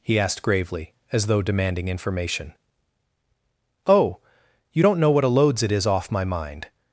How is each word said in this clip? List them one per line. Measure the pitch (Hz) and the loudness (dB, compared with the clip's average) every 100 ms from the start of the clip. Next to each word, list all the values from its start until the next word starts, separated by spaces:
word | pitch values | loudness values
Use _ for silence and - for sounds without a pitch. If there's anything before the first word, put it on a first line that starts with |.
he | - 110 | 0 0
asked | 98 - | 0 -2
gravely, | - 95 90 85 80 _ _ | 0 0 -2 -8 -12 _ _
as | 117 104 | -4 0
though | 107 | 0
demanding | 98 98 95 90 92 | 0 0 -2 -2 -4
information. | 90 - 92 87 - 76 _ _ _ _ _ _ _ _ _ _ _ _ _ | -6 -4 -4 -4 -8 -10 _ _ _ _ _ _ _ _ _ _ _ _ _
"Oh, | - 202 120 92 _ _ _ _ _ | 2 4 2 -4 _ _ _ _ _
you | 156 | 2
don't | 190 180 | 2 4
know | 151 | 2
what | 147 | 4
a | 135 | 2
loads | 123 147 117 | 4 2 2
it | 110 | -2
is | 101 101 | 0 0
off | 95 - | -2 -2
my | 101 | -4
mind! | 92 87 76 71 - _ _ | -2 -4 -6 -12 -18 _ _